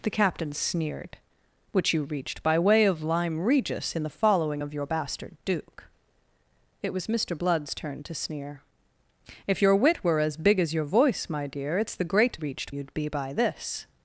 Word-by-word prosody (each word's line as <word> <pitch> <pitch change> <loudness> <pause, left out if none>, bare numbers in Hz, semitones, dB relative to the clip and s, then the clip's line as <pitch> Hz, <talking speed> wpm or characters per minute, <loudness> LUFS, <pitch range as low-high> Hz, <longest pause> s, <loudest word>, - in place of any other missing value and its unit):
The - - +1
Captain 190 -7 +1
sneered. 155 +1 -3 0.6
"Which 190 -4 +3
you 155 -3 0
reached 140 -2 -6
by 160 0 +3
way 210 +5 +6
of 175 -6 +1
Lyme 165 0 0
Regis 250 - +1
in 165 - -1
the 155 - -3
following 160 -7 +2
of 145 0 -6
your 145 -1 -4
bastard 160 -3 -4
Duke." - - -5 0.9
It - - -2
was 185 +2 -4
Mister 220 -6 0
Blood's 165 -3 0
turn 145 -1 -8
to 165 - -9
sneer. 145 -2 -6 0.8
"If 195 0 0
your 195 0 +7
wit 285 - +4
were 160 -3 +3
as 155 -1 0
big 190 +4 +4
as 165 -3 0
your 160 -2 0
voice, 230 - +3
my 145 -3 -4
dear, 145 +6 -3
it's 220 - -2
the 180 - -1
great 215 +6 +3
reached 145 -3 -6
you'd 140 -1 -9
be 150 -1 -2
by 140 -2 -5
this." - - -1
160 Hz, 190 wpm, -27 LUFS, 150-195 Hz, 0.9 s, your